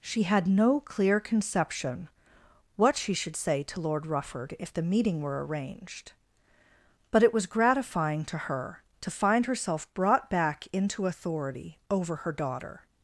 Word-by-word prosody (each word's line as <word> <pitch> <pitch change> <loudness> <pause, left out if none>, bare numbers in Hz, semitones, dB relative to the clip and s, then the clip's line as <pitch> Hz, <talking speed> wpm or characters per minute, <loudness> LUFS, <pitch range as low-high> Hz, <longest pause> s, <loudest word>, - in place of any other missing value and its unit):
She 225 - 0
had 200 -1 +3
no 220 +9 +5
clear 205 -6 +2
conception 175 - -2 0.7
what 250 +7 +5
she 200 - -1
should 170 -2 -3
say 145 -3 0
to 180 - -8
Lord 155 -1 -2
Rufford 140 -4 -5
if 175 - -10
the 170 - -3
meeting 195 -1 +1
were 140 -1 -4
arranged, 155 - -9 1.0
but 220 -1 +6
it 230 -1 +7
was 220 -4 +1
gratifying 210 - +2
to 165 - -7
her 135 -3 -6 0.2
to - - -5
find 215 +5 +3
herself 225 -11 -3
brought 255 +8 +3
back 160 -5 0
into 195 +1 -1
authority 155 -4 -6
over 180 -4 -1
her 165 +2 -5
daughter. 145 -4 -6
180 Hz, 150 wpm, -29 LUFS, 155-215 Hz, 1.0 s, it